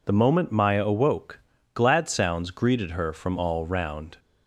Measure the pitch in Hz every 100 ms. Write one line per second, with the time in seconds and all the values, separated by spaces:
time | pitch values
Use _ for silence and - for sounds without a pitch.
0 | - 101 120 170 165 107 104 101 101 104
1 | 147 92 - - _ _ _ - 123 156
2 | 160 - 92 85 87 - 120 127 90 85
3 | 82 78 92 90 87 82 80 92 80 76
4 | 80 - _ _